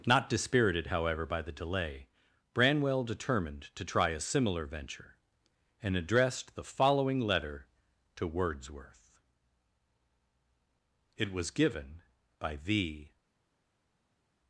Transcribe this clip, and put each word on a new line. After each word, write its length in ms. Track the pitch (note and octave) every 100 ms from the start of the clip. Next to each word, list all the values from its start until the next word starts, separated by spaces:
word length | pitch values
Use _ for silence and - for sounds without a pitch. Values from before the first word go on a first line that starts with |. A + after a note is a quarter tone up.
Not 240 | - C3 -
dispirited, 580 | A2+ - B2+ G#2+ E2+ -
however, 380 | F2 E2 D#2
by 160 | D#2 E2
the 100 | D#2+
delay, 560 | D2+ E2 F#2 D#2+ C2+ - _ _ _ _
Branwell 500 | - B2+ D3+ C#3 C3+
determined 680 | A#2 G#2 - A#2 D#2+ C#2+ -
to 100 | -
try 240 | F#2 G#2+ F2
a 100 | D#2
similar 460 | - D3 A2+ E2+
venture, 520 | D2 D2+ C2 - - _ _ _ _ _ _ _
and 140 | G#2
addressed 600 | F#2 D#2+ A#2 B2+ - -
the 80 | -
following 560 | - - C3+ C#3+ C3+ C3+
letter 480 | G#2+ F2+ D2+ C#2+ - _ _ _ _
to 120 | - F2+
Wordsworth. 920 | E2 F2+ D2 C2 C#2+ - - _ _ _ _ _ _ _ _ _ _ _ _ _ _ _ _ _ _ _ _ _ -
It 140 | G#2+
was 200 | F#2 E2+
given 500 | - D3+ D#2 C#2 D#2+ _ _ _ _
by 160 | D#2+
the 560 | D2 D#2+ G#2+ E2+ D2+ D2 _ _ _ _ _ _ _ _ _ _ _ _ _